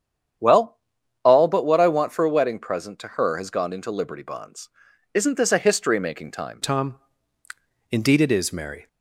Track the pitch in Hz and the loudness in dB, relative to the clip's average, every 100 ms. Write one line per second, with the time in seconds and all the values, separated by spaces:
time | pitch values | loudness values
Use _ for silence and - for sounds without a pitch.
0 | _ _ _ _ 110 180 226 _ _ _ | _ _ _ _ 4 4 4 _ _ _
1 | _ _ 127 135 165 180 151 160 175 151 | _ _ 6 6 6 0 2 4 4 2
2 | 147 - 160 151 123 110 - 92 98 98 | -2 -2 0 2 0 -4 -6 -8 -8 -16
3 | 113 - 104 80 95 101 90 92 117 101 | -12 -4 -2 -2 -6 -4 -4 -6 -8 -6
4 | 85 73 67 65 52 - - _ _ _ | -6 -10 -12 -14 -14 -20 -20 _ _ _
5 | _ 202 277 262 233 190 208 202 - 107 | _ -2 -2 -2 0 2 2 0 -2 -2
6 | 90 78 78 - 69 57 - 139 135 127 | -4 -10 -14 -12 -12 -10 -4 -4 -4 -10
7 | _ _ _ _ _ - _ _ _ 117 | _ _ _ _ _ -20 _ _ _ -2
8 | 110 143 147 104 85 87 76 71 _ _ | 2 2 4 0 -2 -8 -12 -14 _ _